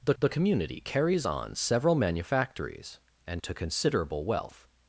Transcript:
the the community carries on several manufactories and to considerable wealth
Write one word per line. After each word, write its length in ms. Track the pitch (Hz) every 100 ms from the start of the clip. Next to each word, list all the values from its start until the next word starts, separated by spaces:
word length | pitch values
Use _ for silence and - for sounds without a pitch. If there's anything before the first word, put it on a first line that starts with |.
the 120 | - 139
the 120 | 143
community 500 | 147 196 151 76 78
carries 480 | - 139 160 185
on 300 | 107 71 55
several 400 | - - 120 156
manufactories 1040 | 160 95 85 85 131 131 - 73 - - - _ _
and 180 | - 85
to 120 | -
considerable 720 | 87 87 - 151 98 78 76
wealth 420 | 80 107 - - - _